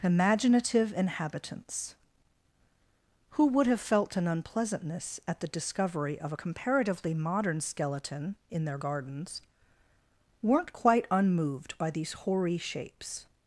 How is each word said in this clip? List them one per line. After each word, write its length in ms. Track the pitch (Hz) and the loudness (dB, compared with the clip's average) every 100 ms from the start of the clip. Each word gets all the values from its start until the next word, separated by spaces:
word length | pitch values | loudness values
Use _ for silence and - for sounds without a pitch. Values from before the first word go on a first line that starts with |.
Imaginative 880 | 180 175 190 214 254 240 - 233 220 | 4 6 6 6 6 4 4 2 2
inhabitants, 1000 | 185 185 - 156 143 - - - - - - _ _ _ _ _ _ _ _ _ _ _ _ _ | 0 -2 -2 -6 -6 -10 -12 -10 -10 -10 -14 _ _ _ _ _ _ _ _ _ _ _ _ _
who 140 | - | 4
would 220 | 302 262 247 | 4 6 4
have 120 | 240 | 2
felt 380 | - 214 208 190 | 2 2 2 0
an 100 | 175 | 0
unpleasantness 920 | 165 - 226 226 202 156 165 - - - | -2 -4 -4 -4 -4 -6 -8 -10 -10 -6
at 140 | 170 | -6
the 60 | 165 | -6
discovery 720 | 165 - - 190 170 143 151 | -6 -6 -2 -2 -2 -4 -4
of 140 | 151 | -6
a 40 | |
comparatively 800 | 156 175 165 247 269 208 180 165 | -6 -8 -6 0 2 2 -2 -2
modern 480 | 160 160 190 202 156 | -2 0 0 0 -2
skeleton 760 | - - 143 139 - 143 156 202 _ | -4 -4 -2 -2 -8 -8 -8 -8 _
in 160 | 165 | -4
their 140 | 156 139 | -4 -4
gardens, 680 | 143 143 135 139 175 - _ _ _ _ _ _ _ _ _ _ | -4 -4 -6 -10 -10 -12 _ _ _ _ _ _ _ _ _ _
weren't 340 | 214 285 349 | 2 2 0
quite 320 | - 240 233 - | 2 4 4 4
unmoved 680 | 185 196 175 151 135 - - | 2 4 4 0 -4 -12 -6
by 140 | 160 | -4
these 220 | 160 156 | -4 -6
hoary 440 | - - 190 175 170 | -6 -2 0 0 -2
shapes. 720 | - 139 - _ - - - _ | -4 -8 -10 _ -14 -12 -14 _